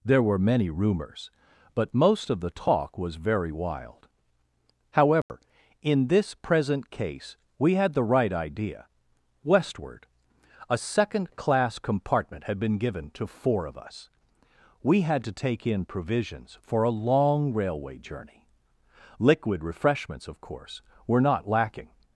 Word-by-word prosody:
There 135 -1 +5
were 105 -3 +2
many 110 0 +3
rumors 90 -2 -3 0.4
but - - -2
most 185 - +4
of 90 - -1
the 85 - -4
talk 85 - -1
was 85 -3 -6
very 90 0 -1
wild. 75 -4 -8 0.8
However, 150 0 +3 0.4
in 140 -4 +2
this 200 +6 +3
present 145 -5 0
case, 80 - -8 0.2
we 165 +8 +4
had 195 -2 +2
the 135 - +2
right 120 -3 +3
idea: 85 +5 -6 0.6
westward. - - 0 0.6
A - - +2
second 210 -3 -1
class 130 -6 +1
compartment 100 -5 -2
had 105 -2 -4
been 110 -1 0
given 95 -10 -4
to - - -7
four - - -2
of - - -15
us. - - -16 0.7
We 195 +4 +5
had 155 -7 0
to 110 - -7
take 120 +4 -4
in 105 -6 -1
provisions 95 - -5
for 110 -1 0
a 115 -1 +1
long 140 +4 +3
railway 75 - -4
journey. - - -16 0.7
Liquid 110 - +3
refreshments, 85 - -2
of - - -15
course, - - -13 0.3
were 120 +2 +4
not 140 -6 +2
lacking. 110 +1 -1
115 Hz, 140 wpm, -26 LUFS, 95-145 Hz, 0.8 s, There